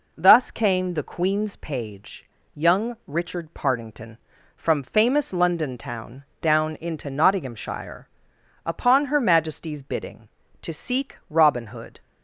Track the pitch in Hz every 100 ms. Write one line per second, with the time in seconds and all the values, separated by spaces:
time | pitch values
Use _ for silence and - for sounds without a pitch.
0 | _ - 175 233 - - 220 185 185 160
1 | - - 185 202 214 - - 135 110 98
2 | - - _ _ _ 143 165 190 233 233
3 | - 160 175 175 160 - 143 120 113 -
4 | 113 110 _ _ _ _ - 151 135 214
5 | 226 285 277 180 175 175 147 127 135 117
6 | 117 131 - _ 160 156 156 156 170 160
7 | 143 135 170 190 139 113 - - 95 69
8 | 131 _ _ _ _ _ - 165 240 269
9 | 277 294 226 165 156 - 165 147 135 120
10 | 95 101 107 _ _ - - - - 254
11 | 277 - _ 156 156 123 110 117 120 -
12 | _ _